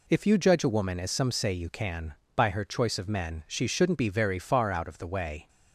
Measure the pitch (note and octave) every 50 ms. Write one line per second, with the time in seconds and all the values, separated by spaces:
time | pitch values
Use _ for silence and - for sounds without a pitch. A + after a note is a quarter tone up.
0 | _ _ E3 - - G3+ G#3+ F#3+ - F#3+ F3 D#3+ - C3+ G#2 A2 F#2+ F#2+ F2+ F2+
1 | F2+ - - - C3+ B2+ - - - G#2+ F#2 F2+ E2+ E2 - - A2+ F#2+ E2+ E2
2 | D#2 D#2 - _ _ _ _ - A#2+ G#2 F#2 G#2+ G2+ _ - - B2 A2 - -
3 | F#2+ F#2 G#2 G2 E2+ D#2+ E2 E2 - - - - C3 A2+ - - F#3 F3 F3 -
4 | B2+ G#2 F2+ A2+ A2 G2 F#2 F2+ - - C#3 B2+ A2+ G#2 F#2 E2+ E2 D#2+ D#2 -
5 | - E2+ F#2 G2 F2 D#2 D2+ D2+ - _ _ _ _ _